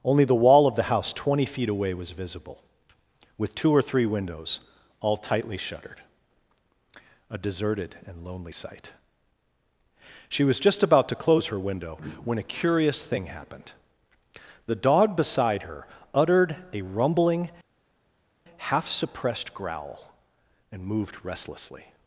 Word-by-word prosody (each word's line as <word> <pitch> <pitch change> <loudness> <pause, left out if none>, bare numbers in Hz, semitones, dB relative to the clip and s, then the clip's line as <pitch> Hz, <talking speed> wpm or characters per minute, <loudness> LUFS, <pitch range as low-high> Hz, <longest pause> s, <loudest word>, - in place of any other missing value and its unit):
Only 140 +2 +5
the 130 -1 +4
wall 135 +5 +9
of 125 - -1
the 115 - 0
house 110 -5 0
twenty 140 -1 0
feet 125 -3 -4
away 100 -2 -2
was 90 -1 -9
visible, 90 0 -11 0.8
with - - -4
two 160 - +2
or 145 -3 +6
three 130 -3 +1
windows, 95 -7 -4 0.4
all 105 -1 0
tightly 105 -1 -3
shuttered - - -10 1.3
a - - -6
deserted 105 +1 -4
and 85 -4 -16
lonely 90 -2 -12
sight. 80 - -10 1.4
She 145 - +1
was 135 -2 +3
just 200 +1 +3
about 200 - +6
to - - -2
close 160 0 +3
her 105 -3 -5
window 90 -5 -7 0.3
when 120 -1 -2
a 105 - -8
curious 160 -5 +1
thing - - -5
happened. - - -16 0.9
The 115 - -2
dog 185 - +4
beside 115 -10 +1
her - - -14 0.3
uttered 175 +3 +4 0.2
a 105 - -6
rumbling, 170 - +1 1.1
half - - -1
suppressed - - -3
growl - - -10 0.6
and 95 - -13
moved 105 0 -6
restlessly. - - -9
115 Hz, 135 wpm, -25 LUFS, 95-145 Hz, 1.4 s, wall